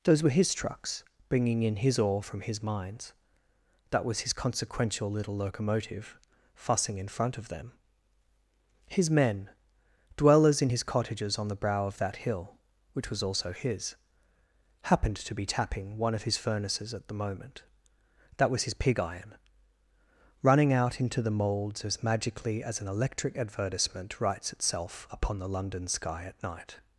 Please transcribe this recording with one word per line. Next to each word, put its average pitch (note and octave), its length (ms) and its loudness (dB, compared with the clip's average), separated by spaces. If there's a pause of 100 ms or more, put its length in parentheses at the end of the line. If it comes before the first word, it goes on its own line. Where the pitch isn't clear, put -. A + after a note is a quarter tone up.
Those D#3 200 6
were D#3 80 6
his F3 220 4
trucks - 500 -6 (260)
bringing A#2+ 320 4
in G#2+ 160 2
his B2 220 2
ore G2+ 240 2
from - 180 -8
his G#2+ 220 -6
mines; G#2+ 500 -6 (800)
that - 160 0
was A2+ 140 -2
his - 120 -4
consequential A2+ 800 -2
little G#2 240 -4
locomotive G2+ 840 -4 (380)
fussing - 420 0
in F#2+ 120 -8
front B2 260 -2
of A2 140 -12
them. E2+ 240 -10 (1120)
His E3+ 220 2
men, A2+ 400 4 (680)
dwellers D3 460 8
in C3+ 80 4
his B2 160 0
cottages G#2+ 560 -2
on G#2 80 -2
the G2+ 80 -4
brow G2+ 320 0
of G2 100 -6
that G2 200 -2
hill, F#2+ 400 -6 (360)
which - 160 -6
was A2 140 -4
also F#2+ 280 -2
his, G2+ 440 -4 (880)
happened A2+ 340 2
to - 180 -8
be G2+ 120 -2
tapping G#2 500 -4
one A2+ 160 0
of G#2+ 100 -4
his A#2 140 0
furnaces G#2 560 -4
at G2+ 140 -12
the G#2 80 -8
moment; G2+ 480 -8 (760)
that A#2+ 140 4
was B2+ 120 0
his A2+ 120 -4
pig A#2+ 240 2
iron F2 400 -6 (1040)
running C#3 280 8
out B2 280 2
into B2 240 0
the A2 80 0
moulds G#2 520 0
as G#2 200 -4
magically A2+ 600 -2
as A#2 160 -6
an G#2 80 -6
electric A#2+ 480 -2
advertisement G2 840 -4
writes G2+ 320 -2
itself - 560 -6
upon - 300 -2
the F#2 80 -6
London F#2+ 400 -4
sky E2 380 -6
at - 180 -12
night. - 380 -10 (180)